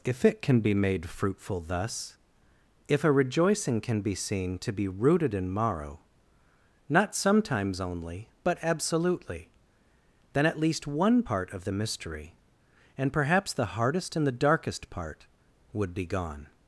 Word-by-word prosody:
If 125 - -1
it 220 0 +5
can 125 -5 +4
be 105 -1 +2
made 95 -3 0
fruitful 95 +2 -4
thus, 90 +2 -5 0.7
if 145 +2 +2
a 160 - +6
rejoicing 140 - +3
can 110 -1 -2
be 100 -1 -2
seen 95 -2 -3
to - - -4
be 100 0 -3
rooted 140 - +3
in 95 -2 -3
morrow, 95 -8 -3 0.9
not 185 +7 +4
sometimes 195 - +2
only, 90 +3 -8
but 175 -1 +1
absolutely, 165 - -1 0.8
then 140 +2 +3
at 160 -1 +2
least 160 -1 0
one 200 +12 +4
part 95 - -3
of 95 -3 -10
the 100 - -3
mystery, 85 -7 -6 0.6
and 135 +1 -1
perhaps 170 +6 +3
the 130 -4 -1
hardest 130 +12 0
and 155 -3 +1
the 135 - +1
darkest 145 +6 +1
part, - - -11 0.5
would 100 -4 -3
be 95 0 -5
gone. 80 -6 -6
110 Hz, 150 wpm, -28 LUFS, -, 0.9 s, a